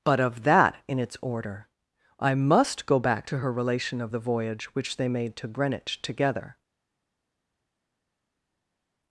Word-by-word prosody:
But 140 -3 +4
of 120 -3 0
that 150 - +7
in 135 - -3
its 120 -2 -4
order; 115 -4 -7 0.5
I 135 -1 +2
must 160 - +4
go 140 -2 +5
back 120 -3 0
to 145 - -3
her 130 -1 -2
relation 125 0 -2
of 115 0 -7
the 120 0 -4
voyage 110 -2 -4
which 135 - -4
they 130 -2 0
made 120 -2 -3
to 125 - -8
Greenwich 130 +2 -3
together. 135 -5 -2
125 Hz, 145 wpm, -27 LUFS, 115-135 Hz, 0.5 s, that